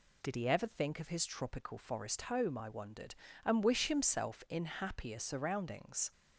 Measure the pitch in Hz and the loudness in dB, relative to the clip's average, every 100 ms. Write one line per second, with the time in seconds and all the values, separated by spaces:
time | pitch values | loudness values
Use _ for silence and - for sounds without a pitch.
0 | - - - 120 120 175 226 - 147 156 | -20 -8 -6 0 4 4 4 0 -2 -2
1 | 160 170 - - 127 123 - - - 110 | -4 0 0 0 -4 -4 -8 -10 -4 -4
2 | 107 - - 247 220 120 110 110 104 107 | -2 -4 0 2 2 0 -6 -6 -8 -10
3 | - - - - - 226 214 247 - 294 | -12 -12 -16 -4 2 6 6 4 2 4
4 | - - 110 - - 165 165 - 190 - | 4 4 2 -4 -4 -2 -2 -4 -4 -4
5 | 117 110 - 139 151 202 165 104 - - | -6 -4 -4 -2 0 0 -2 -8 -6 -2
6 | - - - | -2 -4 -20